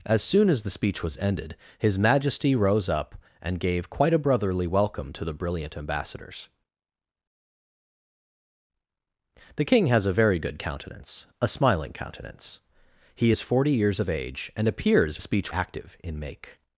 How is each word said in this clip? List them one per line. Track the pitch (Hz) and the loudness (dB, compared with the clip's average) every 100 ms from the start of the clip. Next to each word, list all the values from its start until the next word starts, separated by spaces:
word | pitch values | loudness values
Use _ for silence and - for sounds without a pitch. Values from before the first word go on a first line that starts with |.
As | - 110 | 2 2
soon | - 196 208 | 4 4 4
as | 131 | 2
the | 98 | -2
speech | - 104 - | -2 -2 0
was | 82 - | -6 -2
ended, | 101 92 78 - - _ | -2 -2 -6 -14 -18 _
his | 110 95 | 0 4
Majesty | 107 135 139 - 143 | 4 4 2 0 2
rose | 127 98 107 95 | 2 4 2 0
up | 76 69 - _ _ | -2 -4 -12 _ _
and | - 90 | -6 -2
gave | 92 90 87 | -2 -2 -4
quite | - 151 | 0 2
a | 165 | 2
brotherly | 143 123 101 92 87 | 2 0 0 0 0
welcome | 95 107 - 69 | 0 0 -4 -10
to | - | -8
the | 82 | -8
brilliant | 76 87 87 76 - | -4 -4 -4 -6 -8
ambassadors. | 73 73 - - - - - _ _ _ _ _ _ _ _ _ _ _ _ _ _ _ _ _ _ _ _ _ _ _ _ _ _ _ _ _ - - | -6 -6 -6 -12 -14 -16 -18 _ _ _ _ _ _ _ _ _ _ _ _ _ _ _ _ _ _ _ _ _ _ _ _ _ _ _ _ _ -14 -6
The | |
king | 147 247 160 | 2 4 6
has | 120 | 4
a | 98 | 4
very | 92 110 90 | 4 4 4
good | 65 73 | -2 -6
countenance, | - 69 - 57 - - - _ | -6 -6 -10 -16 -14 -14 -16 _
a | 113 | -2
smiling | - 135 87 71 | 2 2 2 -2
countenance; | - - - - - - - _ _ _ _ _ | -10 -12 -12 -16 -14 -16 -16 _ _ _ _ _
he | - 117 | 0 2
is | 110 | 2
forty | - 127 143 | 2 2 2
years | 127 104 98 | 4 2 2
of | 90 | -2
age, | 80 65 - - | -4 -6 -10 -10
and | - 110 | -2 -2
appears | - 208 208 80 73 | 0 2 4 2 -2
speech | - 104 - | -2 -2 -2
active | 90 87 78 80 - | -4 -4 -8 -14 -14
in | 85 76 | -10 -8
make. | 71 71 - - _ | -10 -12 -20 -20 _